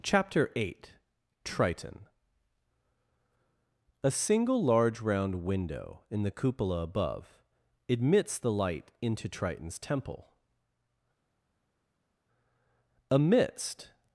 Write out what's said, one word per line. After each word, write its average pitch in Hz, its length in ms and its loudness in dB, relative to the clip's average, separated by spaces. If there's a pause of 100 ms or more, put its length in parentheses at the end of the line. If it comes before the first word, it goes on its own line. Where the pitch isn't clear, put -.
CHAPTER 190 520 2
eight - 400 -6 (500)
TRITON - 600 -2 (1900)
A 135 100 2
single 233 520 2
large 117 360 4
round 98 440 0
window 80 680 -4
in 104 140 -2
the 101 80 0
cupola 98 500 -2
above 82 640 -4 (440)
admits 131 520 2
the 120 140 0
light 95 500 -2
into 113 260 -4
Triton's 85 500 -6
temple. - 540 -8 (2750)
Amidst - 840 2 (220)